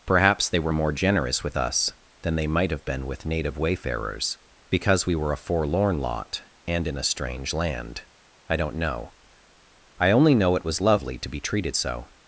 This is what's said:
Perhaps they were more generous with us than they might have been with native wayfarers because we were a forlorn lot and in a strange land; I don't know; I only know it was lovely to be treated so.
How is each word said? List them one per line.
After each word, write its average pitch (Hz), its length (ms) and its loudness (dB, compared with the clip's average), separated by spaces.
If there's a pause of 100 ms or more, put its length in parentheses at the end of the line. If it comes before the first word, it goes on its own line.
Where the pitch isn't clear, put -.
Perhaps 95 440 4
they 87 100 0
were 80 140 0
more 78 200 2
generous 73 520 0
with 73 120 -4
us 64 360 -2 (300)
than 82 140 0
they 78 120 0
might 82 220 2
have 73 160 -6
been 67 200 -6
with 67 200 -8
native 78 320 -2
wayfarers 60 800 -4 (320)
because 95 360 2
we 87 100 2
were 76 160 0
a 73 60 -2
forlorn 85 640 0
lot 58 420 -6 (240)
and 85 200 -2
in 71 120 -4
a 69 60 -6
strange 65 480 -4
land; 65 500 -4 (460)
I 80 80 0
don't 78 200 -2
know; 69 360 -4 (880)
I 92 140 4
only 143 220 8
know 92 220 4
it - 80 -2
was 82 160 -2
lovely 78 380 2
to - 100 -10
be - 140 -8
treated 90 340 -4
so. 60 320 -4 (200)